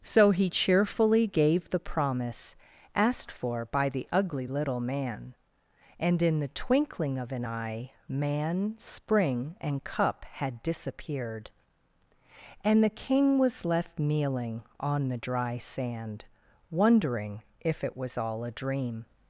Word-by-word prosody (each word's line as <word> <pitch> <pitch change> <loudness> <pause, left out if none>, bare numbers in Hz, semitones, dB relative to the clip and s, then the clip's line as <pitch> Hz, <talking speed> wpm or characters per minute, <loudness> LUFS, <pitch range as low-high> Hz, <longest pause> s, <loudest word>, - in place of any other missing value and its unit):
So 210 -2 +7
he 195 -1 +2
cheerfully 215 +5 +4
gave 165 -1 +3
the 180 - 0
promise 130 -8 -2 0.4
asked 230 +5 +3
for 120 -1 -4
by 140 +3 +1
the 130 -2 -5
ugly 170 -9 0
little 135 -1 -2
man, 120 - -4 0.7
and 175 +1 +2
in 160 -2 +3
the 140 -3 -3
twinkling 215 - 0
of 125 0 -7
an 125 -2 -4
eye, 115 +1 -6 0.2
man, 150 +9 -1
spring, 170 - 0
and 140 - -3
cup - - -1
had 130 -5 -5
disappeared, 130 -8 -4 1.1
and 215 +1 +6
the 215 - +4
king 270 +5 +3
was 255 -4 +3
left 170 0 -1
kneeling 135 -6 -1 0.2
on 145 -1 0
the 125 -1 -3
dry 125 0 -3
sand, 115 -3 -4 0.4
wondering 150 - +3 0.2
if 160 -1 -1
it - - -4
was 130 -1 -4
all 115 +1 -3
a 120 - -6
dream. 125 -2 -4
140 Hz, 135 wpm, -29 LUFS, 120-180 Hz, 1.1 s, So